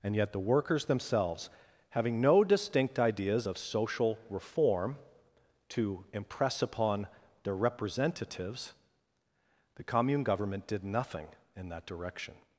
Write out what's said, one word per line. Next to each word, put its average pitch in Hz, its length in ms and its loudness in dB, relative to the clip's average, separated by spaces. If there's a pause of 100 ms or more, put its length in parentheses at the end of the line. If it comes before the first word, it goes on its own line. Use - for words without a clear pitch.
And 104 120 -2
yet 104 160 2
the 98 80 -4
workers 139 460 2
themselves, 107 640 0 (400)
having 117 320 0
no 160 220 8
distinct 180 560 2
ideas 107 480 2
of 95 120 -4
social 110 640 -2 (100)
reform 104 680 0 (720)
to 98 440 -2
impress - 500 -2
upon 104 460 0 (360)
their 98 120 -2
representatives, 120 1160 -4 (1000)
the 120 80 -14
Commune 131 400 2
Government 98 420 -2
did 98 180 -4
nothing 98 440 -4 (280)
in 92 120 -10
that 82 180 -10
direction. 87 480 -10 (240)